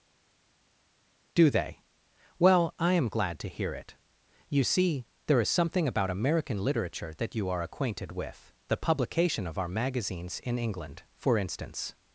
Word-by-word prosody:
"Do 165 -3 +8
they? - - -2 0.6
Well, 180 -2 +6
I 175 +2 +3
am 170 -9 +3
glad 100 -7 -2
to - - -6
hear - - -4
it." - - -12 0.5
"You 140 -2 +3
see, 160 -4 +2 0.2
there 145 -5 +5
is 110 - +2
something 170 -1 +2
about 95 -7 0
American 125 - 0
literature 90 - -2
that 115 - -4
you 100 -4 -1
are 90 -1 -1
acquainted 110 - -4
with, - - -9
the - - +1
publication 155 - +1
of 80 - -8
our 90 -2 -2
magazines 100 -5 -3
in 120 -1 -2
England, 95 -12 -5
for 115 - +2
instance. 100 -3 -5
120 Hz, 155 wpm, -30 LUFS, 95-155 Hz, 0.6 s, Do